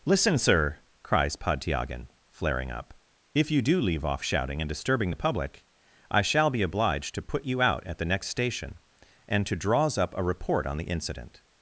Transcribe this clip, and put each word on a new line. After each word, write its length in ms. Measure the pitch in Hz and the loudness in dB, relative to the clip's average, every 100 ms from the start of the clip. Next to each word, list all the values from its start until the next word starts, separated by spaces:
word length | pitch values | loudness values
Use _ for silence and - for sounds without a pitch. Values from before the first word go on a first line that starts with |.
"Listen, 320 | - 196 220 147 | 4 4 4 4
sir!" 400 | - 87 73 - _ _ | 6 4 4 -4 _ _
cries 320 | - 90 71 | 0 2 2
Podtyagin, 720 | - - 71 82 67 62 62 62 _ _ | -2 -2 -2 0 -2 -2 -8 -12 _ _
flaring 420 | - 80 64 65 | -4 -2 -2 -4
up. 220 | 58 - - _ _ _ | -8 -12 -20 _ _ _
"If 160 | 147 151 | 0 2
you 100 | 151 | 2
do 200 | 117 185 | 4 2
leave 240 | 107 78 | 2 0
off 180 | 73 69 | -2 -4
shouting 400 | - 76 65 71 | -2 -2 -2 -4
and 60 | 76 | -4
disturbing 420 | 78 - 131 92 | -4 -2 0 0
the 80 | 80 | -2
public, 500 | 160 113 67 - _ _ _ _ _ | -2 -2 -6 -10 _ _ _ _ _
I 120 | 104 | 0
shall 280 | 98 147 156 | 2 2 2
be 120 | 127 | 2
obliged 520 | 90 98 110 73 - - | 0 0 0 0 -4 -10
to 60 | |
put 220 | - 147 | -6 -6
you 160 | 135 127 | -4 0
out 260 | 123 73 - | 0 0 -6
at 120 | 85 | -4
the 60 | |
next 240 | 85 98 - | 0 -2 -2
station 480 | - 123 - - - _ _ - _ - | -2 -2 -4 -10 -14 _ _ -20 _ -2
and 200 | 104 101 | 0 0
to 100 | 92 | -2
draws 420 | 92 123 151 104 | 2 2 2 0
up 180 | 90 - | -2 0
a 60 | |
report 440 | 90 90 - 135 69 | -2 -2 0 0 0
on 100 | 73 | -4
the 80 | |
incident!" 580 | 87 87 - 73 58 - _ _ | -2 -4 -4 -10 -12 -20 _ _